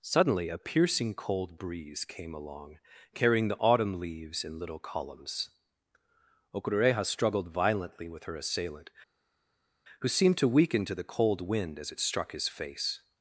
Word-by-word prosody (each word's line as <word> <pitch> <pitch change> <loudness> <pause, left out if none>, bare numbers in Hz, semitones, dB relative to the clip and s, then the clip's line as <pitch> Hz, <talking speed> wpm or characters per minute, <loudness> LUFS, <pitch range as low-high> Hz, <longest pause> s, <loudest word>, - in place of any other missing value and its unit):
Suddenly 85 -2 +3
a 85 - -5
piercing 165 - +2
cold 95 -5 -5
breeze 85 -5 -7
came 80 -1 -11
along, 75 0 -13 0.3
carrying 115 -2 +4
the 105 - -2
autumn 110 -5 +4
leaves 80 -1 -6
in 80 +1 -10
little 80 -2 -8
columns. - - -6 1.1
Okureha 105 0 +3
struggled 100 -2 0
violently 90 -1 -1
with 80 -1 -14
her - - -8
assailant, 75 -4 -4 1.1
who 130 - +1
seemed 185 +7 +5
to 135 - +5
weaken 125 - +5
to 95 0 -5
the 90 - -6
cold 110 -5 +1
wind 90 -5 -3
as 75 - -7
it - - -11
struck - - 0
his - - -1
face. 70 - -4
90 Hz, 150 wpm, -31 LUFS, 80-110 Hz, 1.1 s, seemed